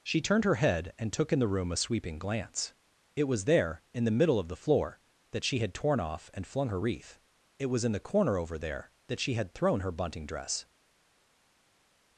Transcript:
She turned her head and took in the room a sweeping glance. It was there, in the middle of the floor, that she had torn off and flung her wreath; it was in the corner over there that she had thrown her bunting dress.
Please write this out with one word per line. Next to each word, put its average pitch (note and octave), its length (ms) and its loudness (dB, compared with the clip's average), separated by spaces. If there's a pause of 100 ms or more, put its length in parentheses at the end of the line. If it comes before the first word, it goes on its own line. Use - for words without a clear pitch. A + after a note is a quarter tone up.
She - 160 0
turned G3+ 260 2
her F#3 100 4
head G2 420 0
and A2 160 -4
took D#3 180 0
in D#3+ 60 4
the B2 100 4
room F#2+ 240 0
a E2 60 -2
sweeping F#2 400 -2
glance. G2 560 -6 (420)
It D3 100 2
was A#2 200 0
there, G2+ 380 2 (100)
in A#2+ 100 -2
the A2 140 4
middle C#3 220 6
of F2 80 -2
the F2+ 80 -8
floor, G#2+ 440 2 (300)
that - 140 -6
she C3 160 -2
had G#2+ 140 -2
torn D3 260 0
off D#2 340 -6
and F#2 120 -8
flung C3+ 240 -4
her F#2+ 120 -2
wreath; F#2+ 400 -4 (400)
it C#3 80 -2
was B2 160 0
in A#2+ 80 2
the G2+ 80 -2
corner D3+ 380 2
over E2 200 -4
there D2+ 360 -6 (160)
that A#2 100 -4
she C#3 140 -2
had A2 200 -4
thrown E3+ 280 0
her F#2 100 -4
bunting E2+ 340 -6
dress. D2 420 -8 (1500)